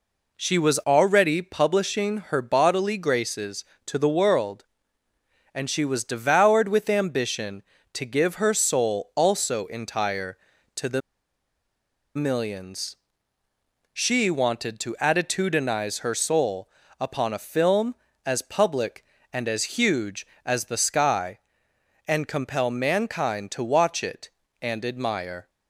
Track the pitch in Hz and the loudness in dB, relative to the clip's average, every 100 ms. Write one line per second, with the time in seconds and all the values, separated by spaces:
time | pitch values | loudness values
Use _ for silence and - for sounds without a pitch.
0 | _ _ _ _ - 180 151 135 - 143 | _ _ _ _ -2 2 2 2 4 4
1 | 196 202 170 160 175 - 156 190 190 214 | 6 6 4 0 -6 0 2 2 0 -2
2 | 202 214 - 143 120 127 160 185 196 214 | -2 -4 -4 -4 0 4 4 2 -2 -2
3 | 160 123 113 - 101 98 - _ - 139 | 0 0 0 -6 -8 -10 -16 _ -8 0
4 | 147 156 202 160 104 101 _ _ _ _ | 2 4 4 2 0 -10 _ _ _ _
5 | _ _ _ _ _ 135 135 - 147 123 | _ _ _ _ _ -8 -4 -2 0 -2
6 | - 120 120 165 208 220 202 214 208 208 | -4 -4 2 6 6 6 4 0 2 0
7 | 196 131 123 - 104 98 _ _ _ - | 0 -2 -2 -4 -8 -10 _ _ _ -12
8 | 123 135 175 175 214 214 - 135 113 104 | -4 0 0 2 0 2 2 2 2 0
9 | - - 170 202 - 117 98 117 113 110 | -4 2 2 2 -2 -2 -4 -10 -6 -4
10 | 104 98 92 92 _ _ _ - 131 131 | -2 -4 -8 -12 _ _ _ -8 -4 -4
11 | - _ _ _ _ _ _ _ _ _ | -6 _ _ _ _ _ _ _ _ _
12 | _ 147 143 123 110 98 92 95 - - | _ -4 -2 0 -2 -6 -12 -10 -10 -12
13 | _ _ _ _ _ _ _ _ _ - | _ _ _ _ _ _ _ _ _ -4
14 | - 247 208 143 123 117 117 110 120 113 | 0 2 2 2 2 0 -6 -6 -8 0
15 | 147 165 165 - 190 160 127 110 107 - | 2 2 0 -2 0 0 0 -2 -4 -4
16 | 120 113 - 160 123 95 - _ _ _ | -4 -2 0 2 2 -4 -12 _ _ _
17 | 131 - 117 104 - 160 170 202 233 - | -6 -2 -2 -4 -4 2 4 4 0 -6
18 | _ _ - 127 - - 208 139 110 - | _ _ -4 -4 -4 0 2 2 -4 -6
19 | _ _ _ 127 117 110 - - 233 139 | _ _ _ -6 -4 -4 -4 0 2 2
20 | 104 98 - _ - 123 - 117 - 151 | -2 -10 -18 _ -4 -4 -4 -4 0 2
21 | 147 107 90 104 _ _ _ _ _ _ | 2 2 -4 -12 _ _ _ _ _ _
22 | - 156 147 147 127 143 123 123 131 190 | -4 -2 -2 -6 -4 -2 -2 0 0 0
23 | 226 - 135 104 101 - 117 147 170 - | -2 -2 -2 -2 -6 -8 0 2 2 -2
24 | 98 - - _ _ _ 120 110 120 123 | -6 -8 -20 _ _ _ -6 -4 -6 -4
25 | 120 101 90 90 - _ | -4 -4 -6 -12 -16 _